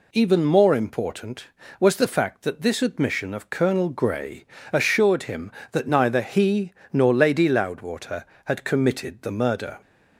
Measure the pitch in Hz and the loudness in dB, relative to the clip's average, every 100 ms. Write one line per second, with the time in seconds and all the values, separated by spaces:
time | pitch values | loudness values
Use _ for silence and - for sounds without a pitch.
0 | _ 226 220 180 151 180 202 131 110 - | _ 0 4 4 4 6 6 4 -2 -4
1 | 92 - 107 123 - _ - - 190 - | -6 -8 -14 -14 -18 _ -20 2 2 2
2 | 262 - 101 _ - - 202 - 247 - | -2 0 -2 _ -8 -2 -2 0 -4 -2
3 | 127 - 95 101 - - 175 190 180 127 | -2 -2 -8 -10 -10 -2 0 0 -2 0
4 | 117 76 71 - _ - - 147 - - | -2 -2 -8 -14 _ -20 -4 -2 0 2
5 | 208 180 - 85 92 - - 156 - 147 | 2 2 -4 -10 -12 -16 -6 -6 0 2
6 | 123 123 113 196 196 202 190 _ - 139 | 2 0 0 0 2 0 -4 _ -6 2
7 | 127 123 151 143 165 120 92 87 87 82 | 4 4 2 4 2 2 -2 -8 -10 -12
8 | - 87 - _ - 135 - 139 131 127 | -10 -12 -12 _ -6 -6 -2 2 2 0
9 | 123 95 107 101 123 107 95 - _ _ | -12 -12 -10 -2 -2 -2 -8 -14 _ _
10 | _ | _